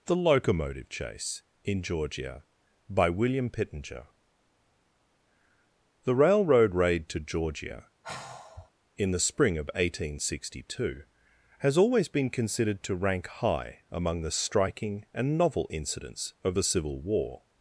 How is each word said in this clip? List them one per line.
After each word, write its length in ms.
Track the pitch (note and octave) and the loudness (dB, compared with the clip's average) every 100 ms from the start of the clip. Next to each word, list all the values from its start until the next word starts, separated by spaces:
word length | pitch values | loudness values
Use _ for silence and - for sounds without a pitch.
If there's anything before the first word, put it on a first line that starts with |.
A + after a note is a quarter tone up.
| - | 0
THE 80 | |
LOCOMOTIVE 720 | F3+ F3 C#3 - E2+ C#2+ C2 - | 2 6 6 6 2 0 -6 -10
CHASE 540 | - B1 G1+ - - _ _ | -8 -8 -8 -10 -10 _ _
IN 200 | - G2 | -4 -4
GEORGIA 640 | F2+ E2 D2 - C2 B1+ _ _ _ _ - | -2 -2 -2 -6 -10 -12 _ _ _ _ -4
BY 200 | G2 F2 | 4 4
WILLIAM 380 | F2 B2 C3 A#2+ | 4 0 0 -4
PITTENGER 560 | - - D2+ C2+ B1 A#1+ _ _ _ _ _ _ _ _ _ _ _ _ _ _ _ _ _ _ _ | -4 -4 -6 -10 -14 -16 _ _ _ _ _ _ _ _ _ _ _ _ _ _ _ _ _ _ _
The 100 | - | 0
railroad 580 | B2+ D#3 G#3 F3+ B2+ A2 | 4 6 6 6 6 6
raid 340 | F2+ F2 F2 D#2+ | 6 4 2 -2
to 100 | E2 | -8
Georgia, 640 | D2+ E2+ D#2+ C#2+ - - - _ - - - - - - - _ _ - | -4 -2 -2 -4 -10 -12 -18 _ -14 -12 -12 -16 -18 -20 -20 _ _ -2
in 140 | G2 | 0
the 80 | F2+ | 2
spring 400 | - - B2+ D#2+ | 0 2 2 2
of 100 | C#2+ | -4
eighteen 440 | - F2+ - D#2 D2 | 0 -2 0 -8 -4
sixty 460 | - D#2+ - C2 - | -6 -6 -8 -14 -12
two, 380 | - G#2 C2+ - _ _ _ _ _ | -6 -6 -6 -16 _ _ _ _ _
has 180 | C#3 D3 | 2 4
always 300 | A3 B3 F3+ | 4 4 2
been 240 | D3 C3 | 0 -2
considered 500 | - A2 - G#2+ G2+ | -2 -2 0 0 -2
to 140 | - | -4
rank 320 | F#2 G2 F#2 - | -2 0 0 -6
high 540 | - A2 D2+ A#1+ - _ | -2 0 0 -4 -14 _
among 320 | E2+ E2+ E2+ | -2 -2 -2
the 80 | D#2+ | -4
striking 760 | - - G#2+ F#2+ - G#2+ G2+ - | -4 0 0 0 -2 -8 -8 -8
and 240 | - C3 D#3 | -4 0 2
novel 300 | E3+ - - | 2 0 -4
incidents 640 | D#2+ D2+ - B1 - - _ | -6 -6 -8 -10 -10 -12 _
of 120 | F#2+ | -2
the 100 | F#2 | 0
civil 380 | - F#2 D2+ C2+ | 0 0 -2 -6
war. 420 | E2 G#2 B1 B1+ _ _ | -2 -2 -2 -8 _ _